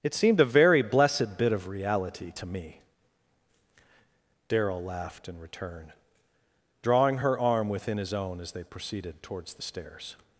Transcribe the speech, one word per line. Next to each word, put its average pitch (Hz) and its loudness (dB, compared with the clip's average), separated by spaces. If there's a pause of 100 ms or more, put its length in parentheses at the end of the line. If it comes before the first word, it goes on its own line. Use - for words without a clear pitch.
"It 226 -2
seemed 220 4
a 147 8
very 147 6
blessed 120 2
bit 117 2
of 92 -4
reality 95 -4
to - -12
me," 87 -10 (1700)
Darrell 101 0
laughed 90 -10
in 85 -14
return, 82 -14 (880)
drawing 131 2
her 131 0
arm 117 2
within 104 -4
his 98 -4
own 92 -4
as 87 -12
they 90 -10
proceeded 87 -10
towards 90 -12
the - -14
stairs. - -12 (240)